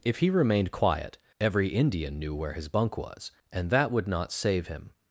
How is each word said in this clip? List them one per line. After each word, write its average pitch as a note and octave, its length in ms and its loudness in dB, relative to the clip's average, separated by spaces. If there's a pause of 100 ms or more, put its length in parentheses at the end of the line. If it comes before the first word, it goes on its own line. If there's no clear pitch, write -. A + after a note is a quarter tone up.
If A#2+ 140 0
he F3+ 120 2
remained A2 420 4
quiet, - 460 0 (220)
every G2 300 2
Indian F2 480 0
knew D2+ 160 -4
where D2 200 -4
his D#2 160 -8
bunk A2 280 0
was, - 340 -10 (200)
and F2 180 -4
that B2+ 220 2
would A2 160 0
not F2 240 -2
save F#2 360 0
him. D#2+ 240 -10 (180)